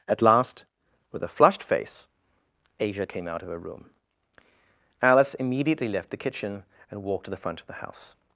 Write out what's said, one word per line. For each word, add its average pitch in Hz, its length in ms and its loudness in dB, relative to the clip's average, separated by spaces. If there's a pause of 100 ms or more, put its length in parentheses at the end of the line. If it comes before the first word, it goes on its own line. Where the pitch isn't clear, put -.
At 110 140 0
last, 113 440 4 (460)
with - 120 -8
a 90 40 -6
flushed - 360 4
face, - 440 -4 (720)
Asia 101 260 -4
came 90 220 -10
out 85 140 -6
of 92 80 -12
her 85 100 -8
room. 85 300 -14 (1120)
Alice 127 340 6
immediately 135 520 -2
left 95 220 -4
the - 80 -8
kitchen 101 460 -6 (260)
and 101 140 -10
walked 95 220 -4
to 98 60 -8
the 92 60 -6
front 85 240 -8
of - 60 -20
the - 140 -14
house. - 340 -16 (200)